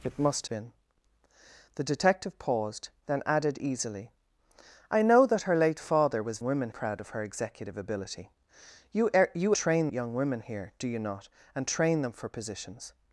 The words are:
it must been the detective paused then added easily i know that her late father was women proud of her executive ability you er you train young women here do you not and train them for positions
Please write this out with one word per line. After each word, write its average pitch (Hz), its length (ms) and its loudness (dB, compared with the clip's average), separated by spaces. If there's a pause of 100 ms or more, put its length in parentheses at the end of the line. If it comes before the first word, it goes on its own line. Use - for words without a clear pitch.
it - 160 -4
must 143 280 0
been 113 260 -8 (1040)
the 143 80 -2
detective 185 540 2
paused 110 520 -2 (160)
then 139 180 -2
added 151 340 2
easily 117 520 -4 (800)
i 214 120 4
know 233 240 8
that 214 160 0
her 175 140 2
late 160 240 4
father 147 420 2
was 110 220 -6
women 131 260 -2
proud 107 300 -4
of 101 100 -14
her 110 140 -6
executive 104 540 -8
ability 98 540 -8 (600)
you 220 240 2
er 190 180 6
you 196 220 2
train 165 360 2
young 120 220 -4
women 131 260 -2
here 101 380 -10
do 127 100 -4
you 117 100 -2
not 101 300 -6 (260)
and 135 140 -6
train 165 340 0
them 123 100 -4
for - 160 -12
positions 104 680 -12 (180)